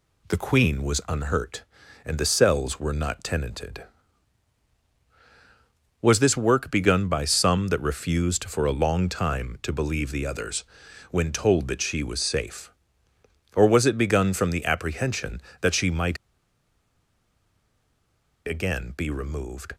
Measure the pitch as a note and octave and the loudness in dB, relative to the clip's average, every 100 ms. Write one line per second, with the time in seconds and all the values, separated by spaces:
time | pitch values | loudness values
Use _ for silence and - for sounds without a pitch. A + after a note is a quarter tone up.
0 | _ _ - - - C3 A2 C#2 C#2 C#2+ | _ _ -4 -4 2 4 4 2 -2 -4
1 | - D#2 C#2+ D2+ - - _ _ - - | -2 -4 -2 -2 -4 -14 _ _ -20 -16
2 | - D2+ D2 - A2 C#2+ C2 - D2+ D2 | -8 -4 -2 4 6 4 -2 -4 -4 -2
3 | D2 - - D#2 B1+ A#1+ - - - _ | -4 -6 -4 -4 -4 -10 -14 -14 -18 _
4 | _ _ _ _ _ _ _ _ _ _ | _ _ _ _ _ _ _ _ _ _
5 | _ _ _ - - _ _ _ _ _ | _ _ _ -20 -20 _ _ _ _ _
6 | A2+ A2 C3+ C3 A2 B2+ - G#2 F#2+ F#2 | 4 6 4 4 4 2 2 2 4 4
7 | G2 D2+ D2 - F#2 F2+ G2 E2+ D2 C#2+ | 2 -2 0 2 4 2 0 -2 -2 -4
8 | - E2+ F2 E2+ - - D2 C#2 D#2+ E2+ | -2 0 0 -2 -6 -2 0 2 0 2
9 | F2+ - E2+ C2+ B1+ A#1+ - D2 D2+ D#2 | -2 -2 -2 -2 -6 -8 -6 -4 -2 -4
10 | C#2 C#2+ C#2 B1+ A1 - - - - - | -4 -6 -6 -8 -8 -8 -10 -20 -20 -20
11 | - F2+ D#2+ - A2 F2+ C2 B1 - D#2+ | -4 -2 -2 0 2 2 0 -4 -4 -4
12 | B1+ A#1+ - C#2 - - - _ _ _ | -4 -4 -4 -4 -6 -14 -18 _ _ _
13 | _ _ _ _ _ - G#2+ A#2 B2+ A2+ | _ _ _ _ _ 4 6 6 4 2
14 | A2 G2+ F#2+ F#2+ F#2 E2+ - D#2 E2 D#2+ | 2 4 4 2 0 0 -2 -2 -2 -4
15 | C3 - G#1 A1+ - - F#2 - F#2 E2 | -4 -4 -8 -10 -16 -4 -2 0 -2 0
16 | F2 F2+ _ _ _ _ _ _ _ _ | -2 -4 _ _ _ _ _ _ _ _
17 | _ _ _ _ _ _ _ _ _ _ | _ _ _ _ _ _ _ _ _ _
18 | _ _ _ _ - D#2+ F#2 C#2+ B1 C2+ | _ _ _ _ -10 -4 -4 -4 -6 -6
19 | D#2 C#2 C2+ D2+ B1 B1+ - | -4 -4 -6 -6 -8 -12 -14